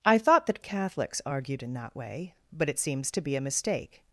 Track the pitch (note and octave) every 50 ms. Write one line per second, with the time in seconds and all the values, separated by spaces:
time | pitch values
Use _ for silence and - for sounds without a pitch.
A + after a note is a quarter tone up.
0 | - A3 A3 A3 A3 D#4 D#4+ D#4+ D#4+ - G#3 - - - G3+ G3 F#3+ F#3 - D#3
1 | A2+ - - - - - C#3+ C#3 C3 C#3 C#3 C3 B2 A#2+ B2+ B2 A#2 A#2 _ -
2 | A#2+ G#2+ G#2 C#3+ F3+ F3 _ _ _ _ - D#3 D#3+ C#3+ C#3+ - - D#3 C#3 C3
3 | C3+ - - G3 D3+ C#3+ C#3 C3+ C3+ C#3 - - - A3 F#3+ C3 - - - -
4 | _ _